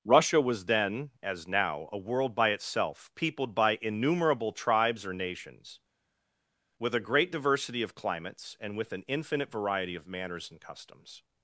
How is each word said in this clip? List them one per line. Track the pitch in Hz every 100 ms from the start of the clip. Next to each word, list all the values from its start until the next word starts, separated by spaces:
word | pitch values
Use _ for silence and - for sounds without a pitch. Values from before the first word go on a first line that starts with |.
Russia | 104 139 165 160
was | 123 113
then, | 90 110 101 113 143 _
as | 98 90 82
now, | 98 92 76 78
a | 104
world | 95 127 135
by | 110 110
itself, | 104 - 113 87 - -
peopled | - 160 147 127
by | 101 110 110
innumerable | 110 107 135 175 160 131 110
tribes | - - 110 117 117
or | 98
nations, | 92 92 87 - 64 - - _ _ _ _ _ _ _ _ _ _
with | 117
a | 117
great | 101 139 180
diversity | 165 139 135 - 120
of | 107
climates, | - 104 85 87 - - -
and | 107 104
with | 110
an | 98 -
infinite | 143 156 147 139
variety | 110 101 98 90
of | 87 80
manners | 92 92 87 -
and | 80
customs. | - 78 - - - - _ _